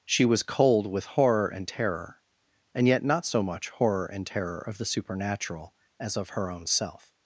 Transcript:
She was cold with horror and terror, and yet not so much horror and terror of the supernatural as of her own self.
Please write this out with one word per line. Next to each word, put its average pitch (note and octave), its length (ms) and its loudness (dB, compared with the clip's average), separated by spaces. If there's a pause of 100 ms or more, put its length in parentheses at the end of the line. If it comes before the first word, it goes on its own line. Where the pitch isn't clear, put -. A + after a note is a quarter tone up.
She - 200 4
was A#2 180 4
cold A#2 440 4
with F#2+ 180 -2
horror A2+ 420 4
and F#2+ 200 -6
terror, F2+ 540 -4 (520)
and B2 140 4
yet B2+ 160 4
not D3 220 0
so A2 180 0
much F2 260 -6
horror G2 360 0
and G2 200 -8
terror F2 340 -4
of G#2+ 180 -8
the A2+ 80 -6
supernatural F#2+ 880 -6 (260)
as A2+ 180 -6
of G2 120 -6
her F#2+ 200 -4
own E2+ 180 -10
self. - 460 -4 (120)